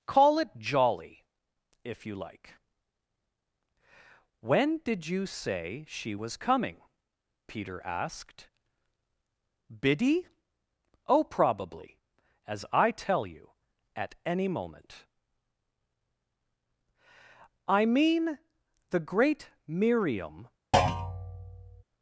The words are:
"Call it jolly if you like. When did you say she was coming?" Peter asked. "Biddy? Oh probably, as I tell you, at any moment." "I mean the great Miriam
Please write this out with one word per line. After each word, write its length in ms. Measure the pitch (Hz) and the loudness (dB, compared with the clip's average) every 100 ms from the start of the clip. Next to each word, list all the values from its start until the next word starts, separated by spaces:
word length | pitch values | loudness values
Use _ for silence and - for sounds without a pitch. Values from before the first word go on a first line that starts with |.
| - | 4
"Call 320 | 277 285 311 | 6 6 6
it 100 | 311 120 | -2 -6
jolly 680 | 107 139 127 90 80 - _ _ _ _ _ _ | -2 4 4 2 -8 -20 _ _ _ _ _ _
if 220 | 120 107 | -12 -10
you 100 | 110 | -10
like. 400 | 98 82 104 - - _ _ _ _ _ _ _ _ _ _ _ _ _ - - - _ _ | -10 -10 -14 -20 -20 _ _ _ _ _ _ _ _ _ _ _ _ _ -20 -20 -20 _ _
When 400 | 110 156 285 320 | 2 2 4 -2
did 280 | - 208 156 | -4 -4 -4
you 180 | 185 196 | -4 -4
say 580 | - - 92 82 123 156 | -6 -6 -4 -6 -10 -12
she 280 | - 117 | -10 -8
was 240 | 101 117 - | -6 -8 -6
coming?" 440 | - 262 131 85 _ _ _ _ _ _ - | 0 0 0 -10 _ _ _ _ _ _ -12
Peter 360 | 113 92 90 | -10 -8 -8
asked. 640 | 90 87 151 - - - - _ _ _ _ _ _ _ _ _ _ _ _ | -6 -6 -6 -8 -18 -20 -20 _ _ _ _ _ _ _ _ _ _ _ _
"Biddy? 580 | 110 135 147 254 339 349 _ _ _ _ _ _ _ | -2 0 2 2 0 -2 _ _ _ _ _ _ _
Oh 200 | - 294 | 2 2
probably, 760 | 302 - 147 104 90 82 - _ _ _ _ _ - | 2 2 2 2 -6 -12 -18 _ _ _ _ _ -10
as 180 | 107 - | -8 -2
I 200 | 131 220 | 2 2
tell 360 | 226 - 175 98 | 0 -2 -2 -2
you, 260 | 73 - _ _ _ _ | -12 -20 _ _ _ _
at 220 | - 98 - | -10 -10 -8
any 220 | 165 180 190 | -4 -2 -2
moment." 600 | 147 87 76 _ - _ _ _ _ _ _ _ _ _ _ _ _ _ _ _ _ _ _ _ _ _ - - - - _ - | -4 -6 -14 _ -20 _ _ _ _ _ _ _ _ _ _ _ _ _ _ _ _ _ _ _ _ _ -20 -20 -20 -20 _ 0
"I 180 | 196 | 2
mean 540 | 226 247 320 330 330 285 _ _ _ _ _ | 4 4 4 4 0 -4 _ _ _ _ _
the 100 | 175 | -4
great 480 | 151 190 285 294 - _ - | 0 2 2 2 -8 _ -8
Miriam 840 | 165 220 233 180 104 80 78 117 _ _ - - - - - - - - - - - _ _ | 0 2 2 0 -2 -6 -12 -20 _ _ 4 4 -2 -8 -10 -12 -14 -16 -18 -20 -20 _ _